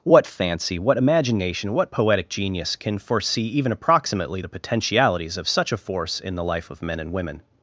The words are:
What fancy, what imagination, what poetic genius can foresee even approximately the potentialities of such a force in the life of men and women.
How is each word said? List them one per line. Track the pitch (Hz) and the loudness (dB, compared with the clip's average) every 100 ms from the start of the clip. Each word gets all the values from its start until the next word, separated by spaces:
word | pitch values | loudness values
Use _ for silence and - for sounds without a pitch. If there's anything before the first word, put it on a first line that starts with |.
What | - 160 | 8 6
fancy, | - - 90 85 - 87 | 6 -4 -2 -2 -4 -2
what | 104 123 | 2 4
imagination, | 131 165 127 110 90 87 101 | 4 2 2 0 0 -4 -4
what | 123 180 | -2 -2
poetic | - 110 101 87 | 2 4 2 0
genius | - 98 90 80 | -4 -4 -2 -4
can | - 110 101 | -6 -4 -6
foresee | - 113 - - | -2 -2 -2 -2
even | 113 143 127 | -2 0 0
approximately | 107 - 165 - 104 71 95 | 0 2 2 2 -4 -4 -6
the | 90 | -8
potentialities | 92 - 113 - 107 131 90 82 92 | -12 -4 -2 2 4 4 2 -4 -6
of | 85 | -2
such | - 170 | -2 -2
a | 110 | -4
force | - 92 82 - | -4 -4 -4 -6
in | 95 87 | -6 -4
the | |
life | 87 85 - | -2 -4 -6
of | - | -10
men | 85 80 | -6 -6
and | 80 | -4
women. | 92 85 73 _ _ | -4 -4 -10 _ _